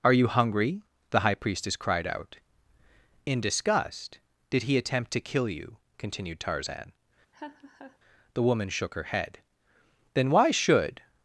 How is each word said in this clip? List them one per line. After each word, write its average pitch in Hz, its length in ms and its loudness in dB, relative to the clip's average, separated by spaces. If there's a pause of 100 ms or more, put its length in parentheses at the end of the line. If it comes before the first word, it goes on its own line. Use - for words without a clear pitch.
Are 127 100 6
you 127 120 6
hungry?" 117 560 0 (280)
The 113 100 4
High 107 160 4
Priestess 98 400 -4
cried 87 320 -2
out - 300 -8 (880)
in 131 160 0
disgust. - 800 -2 (300)
"Did 131 140 2
he 135 140 2
attempt 123 340 -2
to 120 80 -2
kill 123 300 -2
you?" 90 300 -10 (180)
continued 92 420 -8
Tarzan. - 540 -6 (1400)
The 123 100 0
woman 113 240 2
shook 92 280 -6
her 80 80 -6
head. - 340 -6 (800)
"Then 131 160 2
why 233 200 6
should - 480 2 (240)